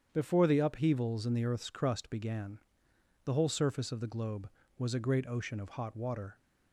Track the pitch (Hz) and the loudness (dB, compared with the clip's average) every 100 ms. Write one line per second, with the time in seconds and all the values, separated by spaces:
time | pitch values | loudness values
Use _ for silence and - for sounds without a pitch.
0 | _ 156 143 175 170 147 147 - 160 131 | _ -4 2 4 6 6 4 2 2 2
1 | 117 113 120 120 120 120 - - 139 113 | 0 -2 0 2 2 -2 -6 -2 0 0
2 | - 113 110 110 101 104 _ _ _ _ | -4 -6 -4 -4 -6 -12 _ _ _ _
3 | _ _ - 131 156 - 147 131 123 117 | _ _ -2 2 2 2 0 0 -6 -6
4 | 113 113 110 104 101 _ _ - 123 123 | -6 -4 -4 -6 -10 _ _ -4 -2 0
5 | 117 131 123 120 - 110 98 - 113 110 | 2 0 0 -6 -4 -6 -6 -8 -8 -6
6 | 123 113 95 - _ _ _ | -6 -6 -8 -14 _ _ _